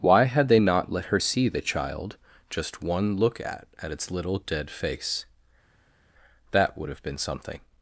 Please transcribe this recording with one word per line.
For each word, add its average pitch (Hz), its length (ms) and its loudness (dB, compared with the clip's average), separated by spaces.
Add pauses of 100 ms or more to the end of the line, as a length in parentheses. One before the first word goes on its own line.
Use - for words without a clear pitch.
Why 95 220 8
had 135 240 2
they 117 120 8
not 92 360 2
let 87 120 -4
her 101 140 0
see 123 300 0
the 80 120 -2
child 73 580 -6 (340)
just - 320 -8
one 95 340 0
look - 220 2
at - 260 -10 (160)
at 78 80 -8
its 76 220 -8
little 90 260 -2
dead 76 320 -6
face? - 560 -6 (1300)
That 95 260 2
would 76 140 -8
have 67 100 -12
been 71 160 -8
something. - 460 -8 (200)